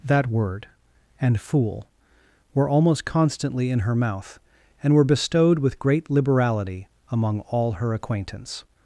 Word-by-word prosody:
That 140 -3 +2
word, 105 -3 -3 0.5
and 125 -5 +2
fool, 105 -6 -2 0.7
were 140 +1 +2
almost 155 +1 +3
constantly 140 -5 0
in 125 -2 0
her 120 +4 -1
mouth, 110 -5 -3 0.4
and 145 +1 +4
were 150 - +8
bestowed 165 +4 +3
with 135 -3 -1
great 145 +4 0
liberality 120 -9 0 0.2
among 110 -3 -1
all 115 -1 -1
her 115 +3 -3
acquaintance. 105 -4 -7
125 Hz, 135 wpm, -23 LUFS, 110-145 Hz, 0.7 s, were